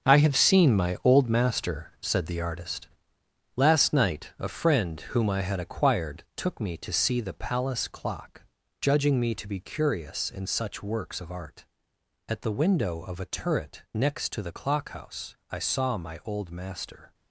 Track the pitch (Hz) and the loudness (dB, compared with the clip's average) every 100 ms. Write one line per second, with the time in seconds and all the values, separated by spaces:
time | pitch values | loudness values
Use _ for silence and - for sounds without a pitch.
0 | 135 147 147 139 - 190 160 101 90 90 | 8 8 6 4 4 6 8 6 2 2
1 | 127 135 120 117 123 - - 76 78 _ | 6 6 6 2 2 -2 -6 -6 -8 _
2 | - 104 82 85 85 80 - - - _ | -2 -2 0 -2 -4 -4 -8 -10 -12 _
3 | _ _ _ _ _ - 143 156 - 147 | _ _ _ _ _ 2 4 4 4 4
4 | 101 76 - - 98 - 170 139 90 82 | 2 0 -10 -8 -8 0 2 4 2 -4
5 | - 120 107 98 92 95 - - 139 107 | -2 0 2 0 -2 -4 -4 0 2 2
6 | 80 73 - - 180 - 98 82 - - | -2 -8 -14 -6 -6 -4 -6 -4 -4 -2
7 | - 123 104 - - 123 131 123 - - | 0 -2 -4 -8 -4 -2 -2 -4 -6 -6
8 | - 95 - - _ _ _ _ - 147 | -6 -8 -12 -20 _ _ _ _ 2 4
9 | 143 131 117 110 101 95 - - 156 98 | 4 2 2 -2 -4 -6 -6 -2 0 0
10 | 73 - - 104 95 - 110 - 101 110 | -6 -8 -6 -6 -6 -4 -4 -6 -4 -4
11 | 87 - 85 90 82 - _ _ _ _ | -4 -10 -8 -8 -10 -14 _ _ _ _
12 | _ _ - 113 117 107 175 180 101 82 | _ _ -8 -4 -2 0 2 2 0 -2
13 | 90 87 92 - 175 135 - - _ 107 | -6 -8 -6 -6 -2 -2 -2 -16 _ -2
14 | 139 - - - 87 - 135 147 - - | -2 -2 -6 -6 -6 -6 -4 -4 -4 -14
15 | - - - - _ 90 - - 131 107 | -12 -14 -14 -18 _ -6 -4 -2 0 -2
16 | 80 82 - 104 90 87 92 95 - - | -6 -10 -6 -6 -6 -8 -8 -8 -12 -14
17 | - _ _ | -20 _ _